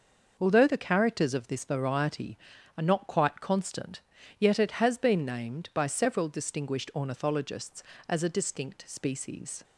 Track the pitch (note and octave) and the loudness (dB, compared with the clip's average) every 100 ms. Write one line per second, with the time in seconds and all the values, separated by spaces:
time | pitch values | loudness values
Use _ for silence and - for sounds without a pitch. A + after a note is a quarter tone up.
0 | _ _ _ _ F#3+ G#3+ C#4+ C4+ - F#3 | _ _ _ _ 6 8 6 4 2 2
1 | A3+ - D3 C3 A#2 C3 - C3+ C3 C#3 | 2 2 0 0 -4 -8 -4 -2 0 0
2 | D3 - A2+ A2 - - - - D#3+ F#3+ | 0 -2 -10 -10 -20 -20 -16 -4 0 0
3 | - - D3 - - G3 - - - F#3+ | 2 2 2 0 -2 0 0 -10 -10 -14
4 | _ _ - - G#3 G#3 G#3 - A#3 A#3+ | _ _ -20 2 2 4 0 2 0 2
5 | B3 F#3+ C3+ B2 A#2 C#3 - - C#3+ - | 2 2 0 -4 -6 -8 -4 -2 -2 0
6 | B3 G#3+ D#3+ D3+ - D#3 C#3 C3+ - C#3+ | 0 0 -4 -4 -6 -6 -4 -4 -4 -4
7 | C3+ B2 D3+ D3+ C#3 A2+ - - - - | -4 -2 -2 -2 -4 -8 -10 -16 -20 -18
8 | - E3+ E3+ G3 - - C3+ - - - | -4 -2 0 -2 -4 -6 -10 -12 -16 -6
9 | C#3+ C3 - - A#2+ - - | -6 -6 -8 -10 -12 -14 -16